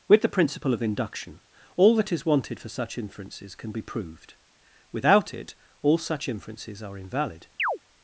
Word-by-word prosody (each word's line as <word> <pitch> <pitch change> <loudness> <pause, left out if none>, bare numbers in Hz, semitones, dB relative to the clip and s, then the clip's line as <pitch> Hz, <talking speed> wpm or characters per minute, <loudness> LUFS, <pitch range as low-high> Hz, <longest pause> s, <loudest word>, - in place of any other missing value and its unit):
With 210 +2 +9
the - - +2
principle 145 -7 +1
of 120 - -3
induction, 110 -3 -4 0.4
all 205 +5 +8
that 215 -2 +1
is 165 -2 -2
wanted 145 -8 +1
for 115 - -12
such 115 +1 -6
inferences 100 -3 -10
can 110 - -9
be 110 - -6
proved; 85 -8 -10 0.6
without - - +5
it, - - -11 0.3
all 150 +3 +5
such 160 -3 -4
inferences 110 -2 -9
are 100 -1 -10
invalid. 95 - -5
115 Hz, 165 wpm, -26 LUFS, 105-155 Hz, 0.6 s, With